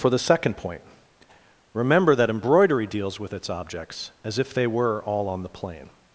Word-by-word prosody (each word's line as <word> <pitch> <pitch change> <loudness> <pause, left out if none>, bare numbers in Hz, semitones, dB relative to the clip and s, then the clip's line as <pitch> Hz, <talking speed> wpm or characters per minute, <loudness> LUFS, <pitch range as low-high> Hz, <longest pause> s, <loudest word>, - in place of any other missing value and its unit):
For 130 - +4
the 125 - +2
second 165 - +2
point: 85 -5 -10 0.9
remember 150 +7 +4
that 120 -2 +3
embroidery 120 - +4
deals 100 -1 -6
with 105 -3 -10
its - - -8
objects - - -9
as 110 +3 -5
if 135 0 -2
they 125 -2 0
were 115 -2 -1
all 105 -1 -3
on 95 -1 -6
the 90 - -10
plane. 90 -2 -13
110 Hz, 185 wpm, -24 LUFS, 100-130 Hz, 0.9 s, For